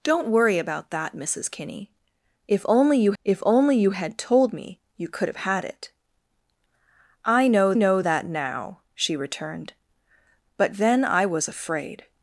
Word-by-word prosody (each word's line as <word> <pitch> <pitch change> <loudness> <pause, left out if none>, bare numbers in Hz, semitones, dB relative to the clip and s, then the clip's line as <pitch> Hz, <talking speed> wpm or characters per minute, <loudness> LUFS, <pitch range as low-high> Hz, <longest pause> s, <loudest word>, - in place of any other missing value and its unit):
"Don't 315 -2 0
worry 225 -3 +4
about 165 - -5
that, - - -6
Missus - - -4
Kinney. 215 -5 -13 0.6
If 200 -2 0
only 270 +6 +5
you 205 -3 +3
if 195 -2 -1
only 260 +5 +4
you 195 -2 +3
had 195 +3 -7
told 250 -1 +3
me 190 - -13 0.2
you 170 - -8
could - - -4
have - - -8
had 190 -1 -1
it." 470 +12 -13 1.3
"I 245 +3 +4
know 195 -5 +4
know 190 -4 +3
that 165 -4 0
now," 160 +3 -7
she 165 - -1
returned, 150 +2 -9 0.8
"but 205 - 0
then 240 +5 +3
I 185 -6 +2
was 160 -5 -1
afraid." 160 -3 -8
200 Hz, 155 wpm, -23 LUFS, 175-240 Hz, 1.3 s, only